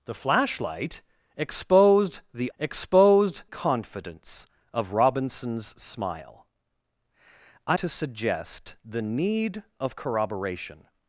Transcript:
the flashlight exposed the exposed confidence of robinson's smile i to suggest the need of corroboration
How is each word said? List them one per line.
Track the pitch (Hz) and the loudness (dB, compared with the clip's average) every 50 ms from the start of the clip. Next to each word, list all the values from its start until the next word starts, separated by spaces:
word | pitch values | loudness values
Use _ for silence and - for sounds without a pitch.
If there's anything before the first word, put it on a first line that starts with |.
| _ | _
the | - 110 | -10 -12
flashlight | - - 135 151 220 277 - - - 117 82 78 82 120 - - - _ _ _ _ _ _ _ | -6 0 0 2 2 2 0 -4 -6 -6 -6 -4 -6 -8 -8 -10 -14 _ _ _ _ _ _ _
exposed | - 151 - - - - _ 190 190 202 202 202 202 208 180 - - _ _ - | -8 -6 -6 -6 -10 0 _ 6 8 8 8 6 6 2 0 -4 -12 _ _ -8
the | 120 123 127 - | -6 -6 -6 -4
exposed | _ 147 143 - - - _ - 185 196 202 202 196 208 196 - - - | _ -8 -6 -6 -10 -4 _ 6 8 8 8 8 6 4 2 -2 -8 -18
confidence | _ - - - 165 131 117 104 - - 101 87 87 82 80 - - - - - _ _ _ _ _ - | _ -14 -4 0 0 0 0 -2 -8 -12 -12 -12 -12 -16 -14 -12 -12 -12 -12 -12 _ _ _ _ _ -6
of | 117 107 92 101 | -6 -4 -2 2
robinson's | 110 120 131 127 135 131 131 - - 127 120 113 113 107 - - - | 4 4 4 4 2 -4 -2 -4 -6 -6 -6 -6 -6 -8 -10 -12 -12
smile | - - - - 104 92 82 80 71 60 53 - _ _ _ _ _ _ _ _ _ _ _ _ _ _ _ _ _ _ _ _ _ _ _ _ _ | -14 -12 -8 -6 -6 -6 -6 -8 -12 -18 -20 -20 _ _ _ _ _ _ _ _ _ _ _ _ _ _ _ _ _ _ _ _ _ _ _ _ _
i | - 160 | -2 -2
to | 180 - | -2 -2
suggest | 165 - - 160 139 117 104 110 113 92 80 85 - - - - - - _ _ | -4 -4 -4 -6 -6 -6 -4 -2 -2 -2 -2 -6 -10 -14 -14 -16 -18 -20 _ _
the | 113 107 117 | -8 -6 -6
need | 110 107 113 131 170 202 220 220 220 220 180 220 - _ _ _ | -4 -4 -2 -2 -2 -2 -2 -2 -2 -4 -6 -10 -16 _ _ _
of | 135 131 - | -6 -6 -6
corroboration | - - 139 117 110 107 98 107 95 98 95 90 87 - - 78 76 - _ _ _ _ | -6 -6 -4 -2 -2 -2 -2 -4 -4 -4 -4 -6 -6 -10 -14 -16 -20 -20 _ _ _ _